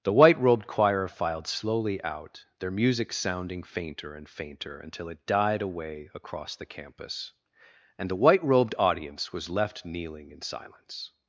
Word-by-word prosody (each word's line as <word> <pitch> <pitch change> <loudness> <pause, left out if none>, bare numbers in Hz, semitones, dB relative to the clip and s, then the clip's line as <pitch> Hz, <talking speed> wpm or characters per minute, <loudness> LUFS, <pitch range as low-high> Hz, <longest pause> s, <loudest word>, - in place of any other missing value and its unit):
The - - +1
white 160 +2 +10
robed 120 -4 +4
choir 100 -3 +2
filed 80 -2 -4
slowly 110 -1 -2
out, 75 0 -9
their 95 0 -6
music 115 +3 +1
sounding 90 -1 -4
fainter 80 -4 -9
and 75 0 -16
fainter 75 -1 -11
until 85 - -11
it 85 -1 -14
died 105 +1 +2
away 80 -6 -7
across - - -9
the - - -13
campus, - - -10 0.7
and 95 -2 -5
the 95 - -2
white 180 - +7
robed 125 -5 +4
audience 75 -1 0
was 85 - -7
left 105 +3 -3
kneeling 80 -3 -10
in - - -21
silence. - - -10
95 Hz, 160 wpm, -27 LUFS, 80-105 Hz, 0.7 s, white